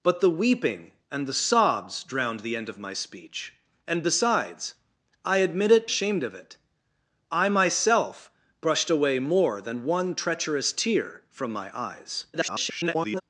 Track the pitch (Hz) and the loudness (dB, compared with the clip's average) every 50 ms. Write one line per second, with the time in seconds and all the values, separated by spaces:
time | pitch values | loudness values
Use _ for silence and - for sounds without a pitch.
0 | _ 175 180 180 196 185 160 160 214 247 247 240 - 127 104 85 85 - _ _ | _ 2 2 4 4 2 4 4 2 2 2 2 2 -2 -2 -4 -12 -20 _ _
1 | _ _ 139 143 143 131 131 - - - 233 233 214 165 120 101 92 95 - - | _ _ -6 -6 -4 -4 -4 -4 0 2 4 4 6 4 2 0 -4 -8 -12 -12
2 | - - 127 135 127 117 113 107 101 117 113 113 110 107 101 101 101 98 95 - | -10 -6 -4 -2 -2 -2 -4 -6 -6 -6 -6 -6 -6 -8 -10 -10 -10 -8 -8 -8
3 | - - - 92 - - - - - - _ _ _ _ _ _ _ - 170 175 | -10 -10 -12 -20 -18 -14 -12 -12 -12 -12 _ _ _ _ _ _ _ -6 -4 -2
4 | 151 170 160 - 240 233 226 170 107 90 - - - - - _ _ _ _ _ | 0 -2 0 2 2 2 2 0 -2 -4 -10 -12 -12 -14 -14 _ _ _ _ _
5 | _ _ _ _ _ - 190 196 190 175 160 180 202 208 226 226 226 226 - - | _ _ _ _ _ 0 2 2 2 2 0 0 6 6 6 6 6 0 -4 -2
6 | 196 208 208 175 127 110 92 92 - _ - _ _ _ _ _ _ _ _ _ | -2 -2 -2 -2 -2 -4 -8 -12 -18 _ -20 _ _ _ _ _ _ _ _ _
7 | _ _ _ _ _ _ 156 165 185 202 202 196 185 175 175 - - 214 233 214 | _ _ _ _ _ _ 0 0 2 2 4 4 4 4 2 2 4 4 4 4
8 | 139 95 - - - - _ _ _ _ _ _ - 160 151 - - - 165 147 | 4 0 -6 -16 -20 -20 _ _ _ _ _ _ 0 2 2 2 2 2 2 4
9 | 143 139 135 127 131 143 170 190 180 135 104 101 98 113 117 120 120 143 170 180 | 4 2 2 2 0 2 4 4 4 2 0 -2 -6 -6 -6 -4 -2 -2 0 0
10 | 185 185 175 - - 175 165 165 - 160 151 139 120 - - - - 226 220 151 | 0 -2 -4 -4 -2 -2 -2 -2 -2 -2 -2 -2 -2 -2 -4 -2 -2 2 2 0
11 | 101 - - - _ _ _ - 135 117 110 104 95 98 - 123 120 101 - - | 0 -2 -12 -18 _ _ _ -8 -6 -6 -4 -6 -8 -8 -8 -8 -8 -8 -8 -12
12 | - - - - - _ - - - - 190 - - - - - 170 165 170 160 | -14 -10 -10 -10 -10 _ -4 -4 -4 -2 -2 -6 -6 -6 -6 -4 -4 -2 -2 -2
13 | 165 110 107 - _ | -2 -2 -4 -6 _